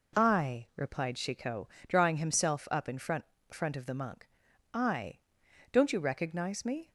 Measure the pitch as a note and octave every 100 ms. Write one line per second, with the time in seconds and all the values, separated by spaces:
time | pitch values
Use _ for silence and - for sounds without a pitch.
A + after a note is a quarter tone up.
0 | _ G#3+ A3+ G3+ C#3 A#2+ A#2 - C#3 -
1 | B2+ B2 - B2+ B2+ A2 - - - F3+
2 | E3+ D#3 D#3+ - E3 D3 - D3+ - B2+
3 | - D#3+ - _ _ - D#3+ C3+ B2+ C3
4 | B2+ - - _ _ _ _ A#3 B3 D3
5 | F#2+ - _ _ _ - - A#3+ C#4 G#3
6 | C#3+ C3 E3 F3 F3+ G3+ A#3 D4 E4